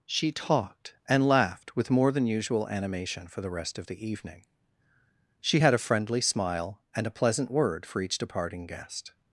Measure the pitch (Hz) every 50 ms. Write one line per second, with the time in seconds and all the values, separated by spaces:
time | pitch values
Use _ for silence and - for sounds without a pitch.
0 | _ - - - 160 160 147 - - - 160 131 95 92 - _ _ - _ _
1 | _ - 131 135 135 139 135 135 113 87 90 - _ - - 131 117 - 127 127
2 | 131 139 135 143 127 113 110 110 104 - 127 107 107 104 104 101 98 98 95 90
3 | 90 - - 95 90 87 - - 95 95 90 85 82 - - - 90 - 92 -
4 | 110 110 107 - - 85 82 - _ _ _ _ _ _ _ _ _ _ _ _
5 | _ _ _ _ _ _ _ _ - - - 156 160 147 123 113 - - 117 107
6 | 107 104 117 123 - - - 113 98 87 87 85 85 92 101 _ _ _ - -
7 | 110 110 - - 131 117 110 - 135 - 123 147 147 101 82 87 - - - 104
8 | 95 95 - - - 90 - 98 87 85 92 90 87 85 85 82 80 - - -
9 | - - _ _ _ _